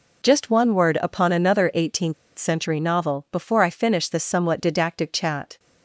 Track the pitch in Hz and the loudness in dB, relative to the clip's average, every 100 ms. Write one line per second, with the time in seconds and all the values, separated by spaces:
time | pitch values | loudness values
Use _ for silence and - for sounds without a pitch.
0 | _ _ - 285 - 226 240 190 170 156 | _ _ 2 2 2 2 2 2 2 2
1 | - - 175 175 180 208 180 170 165 - | -2 0 2 4 2 2 2 0 -2 -2
2 | 165 156 _ - - 160 - 156 165 170 | -4 -6 _ -8 -4 -2 -2 -2 0 0
3 | 160 139 - 175 - 226 175 - 226 185 | -2 -4 -6 -10 -2 2 2 0 0 0
4 | - 165 - 180 170 160 175 160 165 - | -2 -6 -2 -2 0 0 -2 -2 -4 -4
5 | 156 - 170 147 - - _ _ | -6 -4 -4 -6 -10 -20 _ _